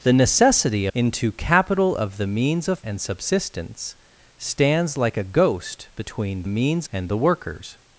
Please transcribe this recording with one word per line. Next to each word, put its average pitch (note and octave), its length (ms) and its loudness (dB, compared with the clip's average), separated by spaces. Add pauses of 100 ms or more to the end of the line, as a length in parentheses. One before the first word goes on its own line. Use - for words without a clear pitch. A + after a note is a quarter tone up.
The B2+ 100 6
necessity B2+ 800 4
into A#2+ 380 0
capital F#3 640 2
of G2 220 -4
the G#2 80 -2
means C3+ 420 0
of C3+ 180 -4
and G2+ 160 -6
subsistence - 960 -6 (400)
stands D3+ 600 0
like A#2+ 200 0
a G2+ 80 -4
ghost G2 720 -2
between G2 500 -6
means C3+ 460 -2
and F#2 160 -6
the G#2 100 -2
workers. A#2 600 -2 (200)